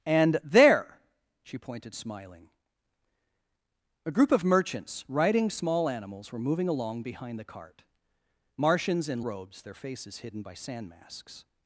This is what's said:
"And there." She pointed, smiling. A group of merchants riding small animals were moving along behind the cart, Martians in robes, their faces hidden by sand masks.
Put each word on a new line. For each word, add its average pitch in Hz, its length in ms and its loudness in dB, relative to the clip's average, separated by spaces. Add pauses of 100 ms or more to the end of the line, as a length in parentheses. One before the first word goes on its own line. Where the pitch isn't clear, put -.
"And 160 380 4
there." 175 580 6 (420)
She - 140 -12
pointed, 120 360 -12
smiling. 92 560 -12 (1600)
A 165 60 -4
group 240 200 4
of 220 120 4
merchants 185 640 0
riding 202 420 2
small 165 380 0
animals 104 440 -8
were 120 80 -8
moving 160 280 -2
along 120 360 -4
behind 120 340 -10
the 107 80 -12
cart, - 380 -18 (760)
Martians 165 520 0
in 120 140 -6
robes, 98 420 -10
their 101 120 -14
faces 127 440 -12
hidden 107 240 -12
by 95 120 -14
sand 117 340 -12
masks. - 560 -20 (220)